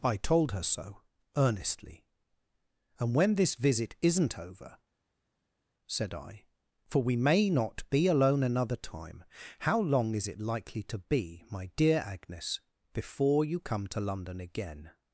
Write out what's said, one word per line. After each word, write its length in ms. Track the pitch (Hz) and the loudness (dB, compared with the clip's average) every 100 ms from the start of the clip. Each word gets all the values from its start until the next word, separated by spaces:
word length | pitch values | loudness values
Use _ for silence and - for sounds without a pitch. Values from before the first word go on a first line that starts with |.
I 140 | 127 104 | 0 0
told 340 | - 165 156 | 4 4 4
her 120 | 98 | 0
so, 380 | 90 - 87 101 _ _ _ | -4 -6 -8 -16 _ _ _
earnestly. 720 | - 135 104 - - - - _ _ _ _ _ _ _ _ _ _ | 2 2 2 -4 -8 -12 -20 _ _ _ _ _ _ _ _ _ _
'And 160 | 120 | 0
when 200 | 123 202 | 4 4
this 200 | 196 185 | 4 2
visit 400 | - 139 117 113 - | 4 2 2 -2 0
isn't 360 | 170 175 135 - | 2 4 0 -2
over,' 400 | 87 92 - - _ _ _ _ _ _ _ _ _ _ - | -12 -14 -18 -20 _ _ _ _ _ _ _ _ _ _ -10
said 280 | - 104 | -6 -6
I, 320 | 85 69 104 _ _ _ _ _ | -6 -12 -18 _ _ _ _ _
'for 160 | 143 | 0
we 140 | 123 120 | 2 2
may 340 | 131 180 208 | 4 4 4
not 340 | 156 110 - - | 2 0 -6 -2
be 180 | 139 180 | 2 4
alone 360 | 151 135 143 | 6 4 4
another 320 | 131 123 120 120 | 2 0 0 -4
time, 480 | - 80 80 78 - - - - | -6 -12 -12 -16 -20 -20 -20 -4
how 200 | 151 226 | 0 0
long 340 | 180 139 110 | 2 2 2
is 140 | 110 98 | -2 -4
it 120 | 90 | -6
likely 420 | 107 113 - 113 | -4 -4 -6 -10
to 140 | - 107 | -6 -8
be, 460 | - 139 85 85 - | -2 -2 -2 -12 -12
my 160 | 98 92 - | -10 -10 2
dear 220 | 156 160 | 4 4
Agnes, 600 | 101 95 - 85 - - _ _ _ | -2 -12 -12 -12 -8 -8 _ _ _
before 500 | - - - 139 147 | -10 -8 0 2 4
you 160 | 151 175 | 2 -4
come 280 | - 107 101 | -4 -6 -4
to 120 | 110 | -4
London 400 | 101 95 90 90 | -4 -4 -8 -10
again? 500 | 87 - 92 76 78 _ _ | -8 -8 -8 -12 -18 _ _